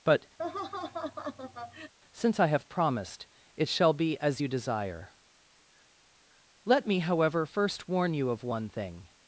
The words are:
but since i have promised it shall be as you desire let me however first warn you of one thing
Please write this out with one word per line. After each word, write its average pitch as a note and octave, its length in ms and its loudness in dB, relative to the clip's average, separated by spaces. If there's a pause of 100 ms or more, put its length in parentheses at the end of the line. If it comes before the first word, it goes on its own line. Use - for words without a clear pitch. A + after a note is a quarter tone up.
but D3+ 220 4 (1900)
since A3+ 260 0
i F3+ 80 6
have D3+ 220 0
promised C3 580 -2 (300)
it D3+ 120 0
shall E3 240 6
be D#3 260 0
as D3 220 0
you C#3+ 100 0
desire G#2+ 640 -4 (1600)
let A#3+ 200 4
me G3 140 2
however D#3+ 460 2
first - 440 -4
warn F3+ 260 0
you C3+ 160 0
of A#2 140 -2
one A2+ 260 -4
thing F#2 420 -8 (180)